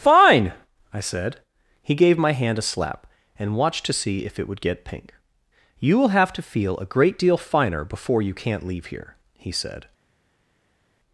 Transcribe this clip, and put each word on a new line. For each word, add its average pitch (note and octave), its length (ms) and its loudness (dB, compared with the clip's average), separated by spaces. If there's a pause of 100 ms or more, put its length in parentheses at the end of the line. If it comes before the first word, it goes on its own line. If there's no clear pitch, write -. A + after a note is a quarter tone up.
"Fine!" C#4+ 520 6 (400)
I G#2 80 -8
said. - 400 -6 (420)
He D3 100 -2
gave E3+ 240 4
my D#3 140 2
hand A#2+ 260 0
a A2 40 -4
slap - 440 -6 (320)
and G#2 200 -4
watched D#3 280 -2
to - 60 -4
see G2 320 -4
if - 160 -10
it F2 80 -6
would G2 140 -10
get F2 240 -4
pink. - 280 -14 (640)
"You D#3 200 2
will C4+ 100 2
have F#3+ 240 2
to - 100 -10
feel G2 360 -4
a G2 80 -10
great D3+ 340 2
deal F3+ 160 4
'finer' G#2 480 -2
before - 380 -2
you G2 120 -2
can't F#2+ 320 -6
leave F2+ 200 -8
here," - 320 -16 (160)
he - 180 -12
said. - 360 -10 (1300)